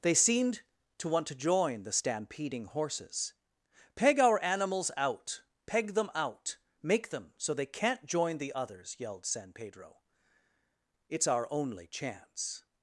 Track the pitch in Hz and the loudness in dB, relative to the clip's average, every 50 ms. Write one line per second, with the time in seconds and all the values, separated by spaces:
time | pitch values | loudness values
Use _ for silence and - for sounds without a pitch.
0 | - 170 160 - - - 233 240 254 247 247 - - _ _ _ _ _ _ - | 4 4 6 6 6 6 4 4 2 2 0 -4 -10 _ _ _ _ _ _ -8
1 | - 165 160 165 160 - 147 127 135 160 180 190 180 151 120 107 95 107 - - | -2 2 2 2 2 0 -10 -2 2 2 4 4 4 2 -2 -4 -6 -2 -2 0
2 | - 135 117 107 104 - - - 151 139 127 120 110 - - 147 156 143 - - | 0 0 -2 -2 -6 -10 -8 -8 -6 -6 -6 -6 -8 -6 -4 -4 -4 -2 -4 -8
3 | 90 - - - - - _ _ _ _ _ _ _ _ _ - - _ _ - | -10 -8 -6 -6 -6 -6 _ _ _ _ _ _ _ _ _ -20 -20 _ _ 4
4 | 220 285 294 277 262 240 220 190 - 180 190 196 196 190 190 190 170 - - 135 | 4 6 6 8 6 6 6 4 2 0 0 0 0 0 0 -2 -2 -2 -2 0
5 | 139 135 113 - _ - - - _ _ _ _ _ - - 233 226 208 190 214 | 0 0 0 -2 _ -10 -10 -10 _ _ _ _ _ 0 0 0 0 2 0 0
6 | 214 185 - 160 151 127 - - _ - - _ _ _ _ _ - 156 202 226 | 0 0 -2 -2 -2 -2 -4 -6 _ -10 -10 _ _ _ _ _ 2 2 2 2
7 | 214 - - 127 92 - _ _ - - 147 135 139 - - - 208 233 262 - | 2 -4 -8 -8 -8 -10 _ _ -4 -2 -2 -2 -2 -6 -4 0 0 0 0 0
8 | - 139 - 170 170 170 165 143 139 135 - 131 127 117 101 92 90 - - - | -4 -2 2 2 2 2 0 -4 -6 -6 -4 -4 -6 -6 -8 -14 -14 -14 -10 -8
9 | 120 110 98 90 - - - 117 98 92 90 - 117 101 95 95 90 80 87 _ | -8 -8 -8 -8 -6 -6 -6 -6 -6 -12 -14 -12 -12 -12 -12 -16 -18 -20 -20 _
10 | _ _ _ _ _ _ _ _ _ _ _ _ _ _ _ _ _ _ _ _ | _ _ _ _ _ _ _ _ _ _ _ _ _ _ _ _ _ _ _ _
11 | _ _ 156 160 - 156 127 120 117 - 147 151 147 131 110 90 85 _ - - | _ _ -2 0 2 2 2 2 0 0 -2 -2 0 -2 -4 -8 -12 _ -10 -8
12 | 147 131 101 - - _ _ - - - - - _ _ _ _ | -6 -8 -8 -10 -16 _ _ -8 -8 -8 -8 -10 _ _ _ _